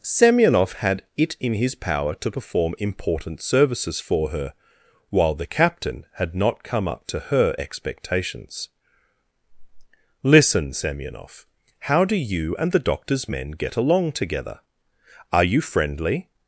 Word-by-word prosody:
Semyonov 235 - +5
had 95 -1 -1
it 160 +2 0
in 120 -3 -1
his 125 +5 -1
power 75 -4 -3
to - - -5
perform 80 0 -2
important 85 -6 -5
services 130 -2 +2
for 80 0 -1
her, 70 -4 -6 0.6
while 80 -2 +2
the - - -7
captain - - 0
had 80 - -4
not 95 +3 -1
come - - -2
up - - -7
to - - -4
her - - +1
expectations. 90 0 -6 1.5
"Listen, 135 - +7
Semyonov, 70 +1 -7 0.3
how 160 +6 +3
do 215 - 0
you 90 - -2
and 165 +3 -2
the 185 - +5
doctor's 135 -5 -2
men 65 +3 -7
get 80 - -6
along 160 +6 +2
together? - - -5 0.7
Are 85 - +6
you 120 - +2
friendly?" 80 - -2
100 Hz, 135 wpm, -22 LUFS, -, 1.5 s, Listen